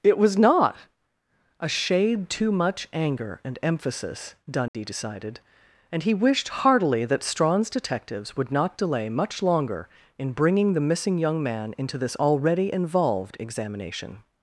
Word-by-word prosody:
"It 415 +1 +7
was 215 -2 +5
not!" 225 - +6 0.8
A - - -4
shade 195 +1 +2
too 220 +4 0
much 190 0 0
anger 135 - -3
and 130 -2 -9
emphasis, 155 -4 -4 0.2
Dundee 120 -3 -4
decided. 105 +1 -8 0.5
And 165 -1 -2
he 220 +5 +2
wished 260 +7 +2
heartily 165 - +5
that 140 +3 0
Strawn's 180 +7 +2
detectives 125 - -6
would 135 -1 -3
not 150 +6 0
delay 145 - -1
much 200 - -3
longer 165 - 0 0.3
in 135 0 -5
bringing 190 +8 +3
the 160 - +1
missing 170 +5 0
young 160 -1 0
man 110 -4 -5
into 135 +1 -5
this 125 -2 -3
already 160 +6 +2
involved 165 - 0
examination. 105 -2 -8
155 Hz, 145 wpm, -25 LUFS, 120-190 Hz, 0.8 s, It